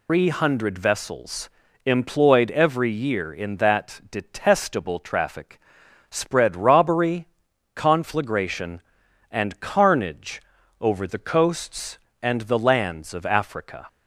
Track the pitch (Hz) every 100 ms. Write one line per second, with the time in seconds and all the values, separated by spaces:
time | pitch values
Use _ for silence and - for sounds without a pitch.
0 | - 170 180 143 156 131 110 92 104 104
1 | - 69 62 - - _ _ _ 131 127
2 | 123 147 147 127 117 143 160 123 123 107
3 | 135 113 80 76 104 98 107 107 - -
4 | - 107 - - - 196 - 110 90 87
5 | - 92 80 - 73 _ _ _ _ _
6 | _ - - 131 113 90 110 151 170 165
7 | 170 175 160 _ _ _ _ - 156 160
8 | 160 156 131 107 92 - 87 87 _ _
9 | _ _ _ 113 104 - - - 196 156
10 | 90 73 - - _ _ _ _ 113 95
11 | 95 104 - 165 170 170 - - - -
12 | _ _ 123 120 107 117 120 127 95 82
13 | 78 90 90 104 98 - - - - _